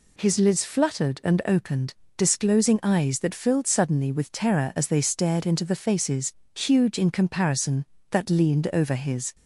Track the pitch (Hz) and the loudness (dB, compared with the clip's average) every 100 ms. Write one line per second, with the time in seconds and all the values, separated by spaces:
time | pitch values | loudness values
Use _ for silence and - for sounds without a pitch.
0 | _ - 208 185 196 185 - - 311 - | _ -2 0 4 2 2 -2 0 0 0
1 | 143 135 180 175 - 185 - 135 131 - | -2 -2 0 0 2 -2 0 -4 -4 -10
2 | - - 180 - 208 214 220 220 202 190 | -20 -2 -2 0 2 2 2 2 2 2
3 | 139 135 185 - 247 269 254 - 165 143 | 0 -2 -4 -2 -2 0 0 0 0 0
4 | 135 139 147 - 226 180 135 - 156 156 | 0 -2 -6 -4 0 0 0 -4 0 0
5 | 143 - 170 170 175 165 170 185 - 190 | 0 -2 0 0 0 -2 -2 -4 -2 -2
6 | - 135 131 - - - - 269 247 - | -2 -4 -6 -10 -20 -8 2 4 2 2
7 | 185 - 185 180 175 135 - 135 147 - | 0 2 0 2 0 0 -2 -2 -4 -14
8 | _ - - 170 165 147 147 170 147 131 | _ -4 0 2 4 2 0 -2 0 -2
9 | 143 127 127 - | -4 -6 -8 -12